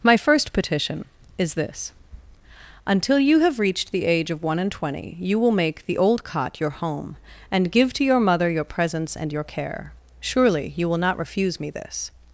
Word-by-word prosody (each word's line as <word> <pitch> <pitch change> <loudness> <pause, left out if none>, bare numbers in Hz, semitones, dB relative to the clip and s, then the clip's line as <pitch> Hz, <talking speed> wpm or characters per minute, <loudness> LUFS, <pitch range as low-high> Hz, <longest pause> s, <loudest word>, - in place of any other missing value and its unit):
My 235 0 +8
first 295 +6 +4
petition 155 -7 -2 0.3
is 175 -4 +1
this: 155 -2 -5 1.0
Until 200 +8 +3
you 300 +3 +6
have 335 -7 +3
reached 190 -3 0
the 190 - -1
age 165 -1 +2
of 160 -2 -5
one 160 -1 -1
and 190 +3 -1
twenty 155 -1 -7
you 190 +3 0
will 235 +1 +4
make 165 -7 0
the 175 - -3
old 220 +6 +3
cot - - -5
your 155 -1 -1
home, 155 0 -7 0.3
and 185 -2 +1
give 250 +6 +4
to 285 - +1
your 260 -2 +4
mother 175 -5 +3
your 160 -3 -1
presence 160 -1 -2
and 155 0 -6
your 150 0 -4
care. - - -8 0.3
Surely, 225 - +2
you 170 +1 -1
will 170 - 0
not 180 +2 0
refuse 180 0 -3
me 150 - -6
this. - - -8
180 Hz, 195 wpm, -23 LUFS, 160-220 Hz, 1.0 s, My